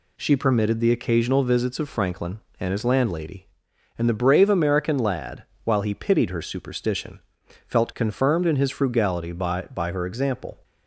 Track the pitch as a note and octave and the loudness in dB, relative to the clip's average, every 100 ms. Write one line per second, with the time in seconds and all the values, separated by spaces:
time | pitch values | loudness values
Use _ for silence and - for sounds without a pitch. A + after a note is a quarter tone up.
0 | _ _ - C#3 C3+ A#2+ G#2+ A2+ A#2 A#2 | _ _ 0 2 2 2 2 2 2 2
1 | - A#2 A#2 C3+ B2 B2 B2 - D3 - | 2 2 2 0 2 2 0 -4 -6 -2
2 | F#2 F2+ F2 G#2+ _ _ F#2 G2 A#2+ C3 | -2 -2 -6 -8 _ _ -4 -2 0 0
3 | A#2 E2 D#2+ F2+ _ _ _ _ _ - | 0 -4 -8 -14 _ _ _ _ _ -2
4 | A#2 G#2+ B2 D3+ G3+ G3 D3+ D3 C#3+ C#3+ | 0 2 4 6 4 4 2 2 0 0
5 | A2 E2+ B1 - - _ - G#2+ G2+ G2+ | 0 -2 -6 -12 -18 _ -2 0 0 -4
6 | - F3+ G2+ F2+ - F#2 - - A2 G2+ | 0 2 2 -2 -6 -10 -10 -6 -4 -4
7 | - - _ _ _ - _ A2+ A2+ - | -8 -18 _ _ _ -20 _ 0 0 -2
8 | A2+ - C3+ E3 F3 C#3+ C3+ - C3+ A#2 | -4 2 2 2 2 2 0 0 0 2
9 | G2+ F2 E2+ F2 F2+ F2+ - - F2 F2+ | 2 0 -4 -4 -2 -2 -6 -6 -4 -4
10 | F2+ G#2+ C3+ B2+ F2+ - _ _ | -6 -4 -4 -4 -10 -14 _ _